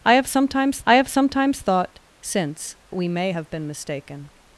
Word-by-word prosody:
I 230 Hz, -, +7 dB
have 265 Hz, +2 st, +5 dB
sometimes 270 Hz, 0 st, +1 dB
I 230 Hz, -, +8 dB
have 265 Hz, +1 st, +6 dB
sometimes 275 Hz, 0 st, +1 dB
thought 185 Hz, -2 st, -1 dB, 0.2 s
since, 160 Hz, -8 st, -4 dB, 0.2 s
we 180 Hz, -2 st, -3 dB
may 175 Hz, +2 st, -2 dB
have 165 Hz, -4 st, -6 dB
been 160 Hz, -2 st, -8 dB
mistaken." 145 Hz, -1 st, -10 dB
190 Hz, 170 wpm, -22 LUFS, -, 0.2 s, I